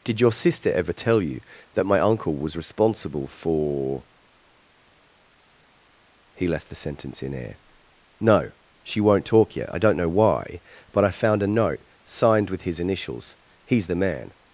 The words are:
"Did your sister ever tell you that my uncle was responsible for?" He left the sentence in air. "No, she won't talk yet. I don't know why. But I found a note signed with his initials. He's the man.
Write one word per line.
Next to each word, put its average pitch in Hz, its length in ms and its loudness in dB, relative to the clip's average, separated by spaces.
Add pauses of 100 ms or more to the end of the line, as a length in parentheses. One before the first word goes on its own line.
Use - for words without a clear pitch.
"Did 110 160 -4
your 120 120 6
sister - 400 0
ever 85 220 -2
tell 113 280 2
you 67 200 -6 (320)
that 95 120 0
my 98 140 2
uncle 98 360 0
was 78 220 -6
responsible 82 720 -2
for?" 71 760 -2 (2250)
He 90 120 -2
left 80 220 -4
the - 60 -14
sentence - 480 -8
in 67 100 -8
air. 60 260 -10 (640)
"No, 101 300 4 (320)
she - 180 -4
won't 101 240 4
talk 110 320 4
yet. 62 140 -6
I - 80 -6
don't 98 180 4
know 85 120 0
why. 87 500 0 (320)
But 101 140 2
I 98 60 0
found 107 300 0
a 101 60 0
note 104 340 0 (240)
signed 110 440 2
with 92 140 -6
his 85 180 -4
initials. 87 560 -6 (260)
He's 113 240 0
the 90 80 -2
man. 82 380 -4 (200)